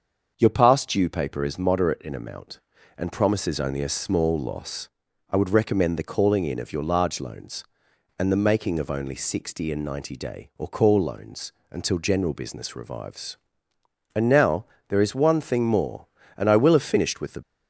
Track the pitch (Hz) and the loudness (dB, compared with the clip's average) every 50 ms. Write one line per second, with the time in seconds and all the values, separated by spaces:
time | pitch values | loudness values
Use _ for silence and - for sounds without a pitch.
0 | _ _ _ _ _ _ _ _ 117 110 - - 123 120 131 139 - - - 101 | _ _ _ _ _ _ _ _ 4 4 6 6 6 6 6 4 2 -2 0 0
1 | 92 82 - 82 71 71 - 71 71 73 71 - 92 90 92 92 92 80 76 _ | 0 0 0 -4 -4 -4 -4 -4 -4 -4 -4 -2 0 0 2 2 2 0 0 _
2 | - 80 69 62 57 55 50 50 50 _ - _ _ _ _ _ _ _ _ - | -6 -10 -8 -8 -8 -10 -12 -14 -16 _ -20 _ _ _ _ _ _ _ _ -8
3 | 87 87 - - 107 98 104 98 - 87 76 73 67 67 67 69 71 - - - | -8 -6 0 2 2 2 2 0 -2 -4 -4 -2 -4 -4 -2 -4 -4 -4 -6 -8
4 | - - 98 87 80 80 82 78 65 57 50 - - - - - - _ _ _ | -4 -2 0 2 2 2 0 -2 -4 -6 -8 -10 -12 -12 -12 -14 -14 _ _ _
5 | _ _ _ _ _ _ - 98 98 92 98 110 110 - 113 98 90 85 85 82 | _ _ _ _ _ _ 0 0 2 4 2 2 2 2 0 2 2 2 0 -4
6 | - - - - 98 101 107 101 87 73 64 60 60 - - 73 73 80 87 90 | -6 -4 0 0 2 2 2 0 -2 -2 -4 -6 -6 -6 -6 -6 -2 0 2 2
7 | 90 85 - - 67 60 53 50 50 - - - - _ _ _ _ _ _ _ | 2 0 -2 -6 -10 -10 -12 -14 -16 -16 -16 -16 -16 _ _ _ _ _ _ _
8 | _ _ _ - 95 95 95 98 104 104 110 110 - 104 85 80 71 69 71 69 | _ _ _ -2 0 2 2 2 4 2 2 2 0 -2 -2 -2 -2 -4 -4 -6
9 | 69 67 67 - - - - - - - - - 82 78 73 76 73 73 69 71 | -4 -8 -8 -8 -8 -6 -6 -6 -8 -8 -8 -6 -4 -4 -4 -4 -4 -6 -6 -8
10 | 71 - 69 64 - 62 50 50 - _ _ - 76 - - - 113 107 104 101 | -8 -10 -10 -10 -10 -10 -10 -12 -16 _ _ -10 -10 -10 0 4 6 6 6 4
11 | 87 69 55 50 52 55 52 - - - _ _ _ _ - 90 90 - 101 85 | 2 0 -4 -8 -14 -16 -14 -14 -14 -14 _ _ _ _ -12 -8 -2 -2 -2 -2
12 | 85 - 95 95 92 82 71 - 64 57 - 58 - - - 62 57 - 64 57 | 0 0 0 2 0 -2 -4 -4 -8 -10 -10 -12 -12 -12 -12 -12 -12 -10 -10 -10
13 | 50 50 - - - - - _ _ _ _ _ _ _ _ _ _ _ _ _ | -10 -12 -14 -14 -16 -16 -16 _ _ _ _ _ _ _ _ _ _ _ _ _
14 | _ _ _ 107 113 120 135 147 135 87 78 90 - _ _ _ _ _ 101 101 | _ _ _ 0 4 6 6 6 6 4 2 -2 -4 _ _ _ _ _ 2 2
15 | 104 104 - 131 147 160 160 156 - - 123 120 117 117 110 95 76 64 - - | 2 2 2 2 2 2 2 2 0 -2 -2 0 2 2 2 2 0 -2 -6 -14
16 | - _ _ _ _ - _ - 98 107 107 110 123 160 170 143 - - - 104 | -18 _ _ _ _ -20 _ 0 4 4 6 6 6 6 4 4 2 2 2 2
17 | 82 - - - 73 69 - 65 - _ _ _ _ | 2 0 -2 -8 -10 -10 -10 -14 -16 _ _ _ _